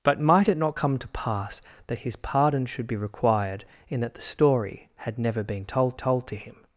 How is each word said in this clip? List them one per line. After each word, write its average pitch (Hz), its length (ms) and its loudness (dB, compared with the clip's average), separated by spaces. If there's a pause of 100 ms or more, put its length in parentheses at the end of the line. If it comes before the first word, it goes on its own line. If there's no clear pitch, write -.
But 143 160 2
might 170 300 6
it 175 80 0
not 156 200 -2
come 139 240 2
to - 100 -10
pass 101 520 -4 (260)
that 120 120 -4
his 123 180 -6
pardon 139 500 0
should 120 200 -8
be 113 100 -4
required 104 680 0 (240)
in 123 120 -4
that 117 140 -4
the - 60 -14
story 127 760 2
had 117 220 -6
never 113 240 0
been 101 220 -6
told 127 320 0
told 127 340 -2
to 107 80 -8
him? - 200 -16 (200)